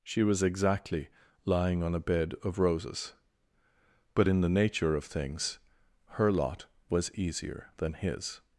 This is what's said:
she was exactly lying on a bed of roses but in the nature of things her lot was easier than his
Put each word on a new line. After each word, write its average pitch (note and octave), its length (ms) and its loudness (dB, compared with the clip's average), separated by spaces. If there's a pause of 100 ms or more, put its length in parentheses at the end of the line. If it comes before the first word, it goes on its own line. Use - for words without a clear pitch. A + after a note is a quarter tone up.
she - 200 0
was G2+ 200 4
exactly F#2+ 680 0 (360)
lying F2+ 380 2
on E2+ 120 0
a E2+ 40 -2
bed E2 440 0
of F#2 160 -4
roses E2+ 540 -2 (1000)
but G2+ 160 4
in F#2+ 140 4
the F2 80 2
nature F2+ 460 2
of D2 80 -4
things - 560 -8 (500)
her G#2 220 2
lot D2 340 0 (240)
was F2 240 0
easier - 640 -6
than D#2+ 160 -4
his - 480 -8 (160)